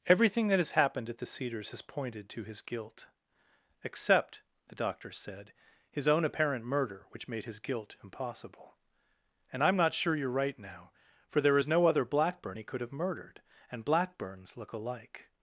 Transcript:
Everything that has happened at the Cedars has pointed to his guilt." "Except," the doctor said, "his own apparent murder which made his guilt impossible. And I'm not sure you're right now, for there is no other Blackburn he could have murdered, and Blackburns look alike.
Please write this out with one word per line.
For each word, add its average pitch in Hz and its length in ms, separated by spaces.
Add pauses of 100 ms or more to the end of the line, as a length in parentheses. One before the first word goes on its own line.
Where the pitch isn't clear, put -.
Everything 220 400
that 196 120
has 165 120
happened 135 400
at 117 80
the 120 80
Cedars 117 440
has - 120
pointed 110 440
to 113 160
his 104 200
guilt." 113 420 (800)
"Except," - 580 (280)
the - 60
doctor 104 360
said, 98 420 (380)
"his 135 160
own 156 180
apparent 139 400
murder 123 440
which - 180
made 113 160
his 107 160
guilt 117 420
impossible. - 760 (760)
And 131 100
I'm 175 140
not 170 180
sure 160 220
you're 139 140
right 139 280
now, 90 340 (360)
for - 140
there 143 180
is 139 100
no 170 200
other 147 180
Blackburn 113 540
he 107 80
could 127 160
have 123 120
murdered, 151 480 (300)
and 113 140
Blackburns 123 720
look 113 160
alike. 113 580 (120)